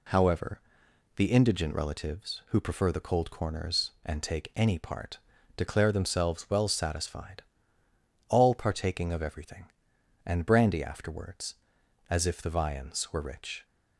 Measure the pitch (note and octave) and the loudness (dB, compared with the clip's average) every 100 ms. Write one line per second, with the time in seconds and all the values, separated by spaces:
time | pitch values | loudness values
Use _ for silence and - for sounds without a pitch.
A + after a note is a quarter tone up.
0 | - F#2+ F#2 E2+ - G#2 _ _ _ _ | 2 4 4 4 -4 -10 _ _ _ _
1 | _ - G2 B2 A#2+ F2 D#2 D2 D2+ D2+ | _ 0 4 6 6 2 -2 -2 -4 -4
2 | D#2 E2+ - - _ G#2+ - - F#2 D#2+ | -6 -8 -10 -14 _ -2 0 0 0 0
3 | - F2 D#2+ - D#2+ D#2+ E2 E2+ - _ | -2 -2 -2 -6 -6 -6 -4 -4 -4 _
4 | - D2+ - D#2+ - - A2+ F2 - - | -8 -6 -4 -6 -6 0 2 2 -4 -10
5 | - - _ _ _ - F2 G#2+ G#2+ G2+ | -10 -16 _ _ _ -6 0 4 4 2
6 | F2+ F2+ E2+ E2 - G#2 G#2 - D#2+ D#2 | 0 0 0 -2 -2 0 0 -2 -2 -4
7 | - - - F#2+ _ _ _ _ _ _ | -10 -10 -14 -18 _ _ _ _ _ _
8 | _ _ _ A#2 B2+ A#2+ A2 - F#2+ - | _ _ _ 6 6 4 -2 0 -2 -2
9 | E2+ E2+ D#2 D#2 D2 - F2 _ _ _ | -2 -2 -4 -8 -18 -20 -20 _ _ _
10 | _ _ - F2 E2 A2+ A2+ E2 C#2 - | _ _ -4 -2 6 6 6 2 -4 -8
11 | - D#2 F2+ - - - _ _ _ _ | -10 -10 -12 -10 -12 -12 _ _ _ _
12 | _ E2+ F2 - E2+ E2 D2+ C#2 C#2 - | _ 0 0 -2 -4 -2 -2 -4 -8 -8
13 | - E2 D2 - - - _ _ _ | -4 -6 -6 -12 -12 -14 _ _ _